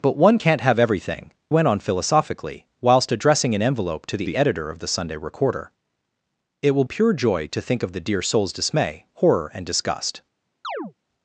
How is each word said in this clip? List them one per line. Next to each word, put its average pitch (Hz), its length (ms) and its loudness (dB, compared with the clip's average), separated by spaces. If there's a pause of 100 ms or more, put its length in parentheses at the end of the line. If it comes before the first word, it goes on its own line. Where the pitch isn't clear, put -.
But 135 160 2
one 208 220 6
can't 156 240 2
have 117 180 4
everything," 104 540 0 (160)
went 160 180 4
on 104 120 2
philosophically, 92 840 -2 (160)
whilst 127 300 4
addressing 127 440 2
an 101 80 0
envelope 98 440 -2
to 104 100 -6
the 90 120 -4
the 87 120 -4
Editor 92 340 0
of 80 100 -12
the 85 80 -8
Sunday 82 280 -6
Recorder; 78 560 -4 (920)
"it 143 100 2
will 139 140 2
pure 226 280 0
joy 104 340 0
to 107 140 -6
think 123 220 -2
of 98 80 -6
the 90 80 -8
dear 92 220 -2
soul's 101 320 -2
dismay, 92 520 -4 (100)
horror, 98 380 2
and 95 120 -10
disgust. - 560 -6 (1040)